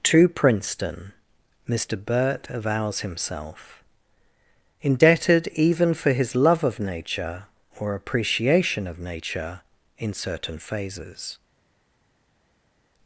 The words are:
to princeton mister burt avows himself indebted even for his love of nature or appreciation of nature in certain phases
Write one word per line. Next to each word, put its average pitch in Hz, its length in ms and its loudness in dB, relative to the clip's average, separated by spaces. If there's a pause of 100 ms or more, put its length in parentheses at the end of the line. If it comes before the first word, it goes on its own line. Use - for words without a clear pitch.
to 165 240 6
princeton 98 840 0 (540)
mister 117 280 -2
burt 123 540 -2
avows 107 520 -4
himself 80 840 -10 (960)
indebted 165 680 4
even 165 440 2
for 147 180 2
his 123 220 0
love 160 300 4
of 123 160 0
nature 90 680 -6 (320)
or 104 160 -4
appreciation 117 920 0
of 82 120 -10
nature 85 600 -8 (380)
in 107 140 -4
certain 82 440 -8
phases 95 800 -10 (1700)